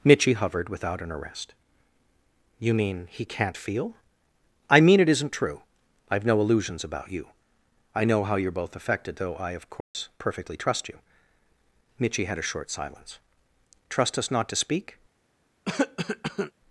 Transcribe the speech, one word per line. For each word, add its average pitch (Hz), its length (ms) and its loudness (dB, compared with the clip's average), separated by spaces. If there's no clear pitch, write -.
Mitchy 143 300 8
hovered 90 340 -2
without 90 360 -6
an 85 80 -8
arrest. - 420 -12
"You 113 160 0
mean 98 360 0
he 117 160 -8
CAN'T - 320 -4
feel?" 135 400 -6
"I 143 100 8
mean 180 200 10
it 175 100 6
isn't 143 220 2
true. - 320 -6
I've 101 140 -2
no 113 140 4
illusions 104 440 2
about 78 280 -10
you. 90 200 -10
I 110 100 0
know 110 180 4
how 101 120 0
you're 95 160 0
both 87 240 -6
affected, 98 400 -4
though 90 220 -6
I 90 160 -6
of 87 180 -14
course - 380 -14
perfectly 95 360 -6
trust - 320 -2
you." - 120 -16
Mitchy 110 280 -2
had 95 120 -6
a 80 60 -6
short - 260 -8
silence. - 480 -12
"Trust - 300 0
us 120 100 -4
not 117 200 0
to 101 60 -6
speak?" - 440 -4